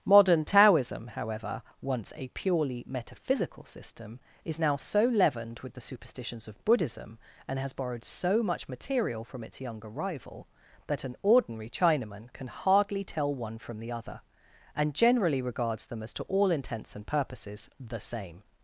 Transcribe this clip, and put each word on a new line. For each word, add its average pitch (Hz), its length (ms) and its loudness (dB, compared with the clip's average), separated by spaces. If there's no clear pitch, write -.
Modern 180 400 8
Taoism, 139 680 4
however, 110 460 -4
once 127 380 -2
a 131 120 -6
purely 151 580 0
metaphysical - 760 -4
system, - 540 -12
is - 140 0
now 156 180 2
so - 280 2
leavened 143 560 2
with 127 140 -8
the - 80 -10
superstitions - 680 -8
of - 180 -14
Buddhism, 165 540 0
and 135 120 -2
has 135 120 -4
borrowed 123 320 -4
so 196 380 0
much 180 260 -2
material 135 560 -2
from 117 200 -8
its - 180 -8
younger 113 280 -8
rival, 147 580 -8
that 147 160 0
an 127 180 -4
ordinary 120 480 4
Chinaman 117 640 0
can 131 140 -8
hardly 196 560 2
tell 147 280 0
one 113 280 -4
from 110 200 -8
the 113 120 -6
other, 113 300 -8
and 151 200 0
generally 214 480 4
regards 117 460 -2
them 113 140 -6
as 110 120 -8
to - 100 -6
all 196 260 2
intents 135 460 -2
and 107 100 -8
purposes - 600 -4
the 113 220 -8
same. 95 420 -6